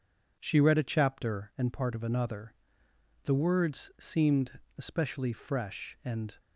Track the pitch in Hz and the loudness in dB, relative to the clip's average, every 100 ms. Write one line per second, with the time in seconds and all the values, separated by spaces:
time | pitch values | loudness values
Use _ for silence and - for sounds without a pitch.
0 | _ _ _ _ - 151 147 156 143 - | _ _ _ _ 2 4 6 4 2 2
1 | 135 - 117 104 101 - 123 - 127 113 | 2 0 -4 -4 -8 -4 -4 -2 -4 -4
2 | 117 123 120 104 107 _ _ _ _ _ | -2 -2 -2 -6 -12 _ _ _ _ _
3 | _ _ - 135 165 180 170 - - - | _ _ -2 0 2 2 0 -2 -14 -12
4 | - 160 151 143 127 - - - - - | -4 2 4 4 0 -8 -18 -12 -8 -4
5 | 151 - 127 113 - 135 101 - - - | -4 -2 -4 -4 -4 -4 -4 -10 -14 -10
6 | 123 113 107 - _ | -6 -4 -6 -10 _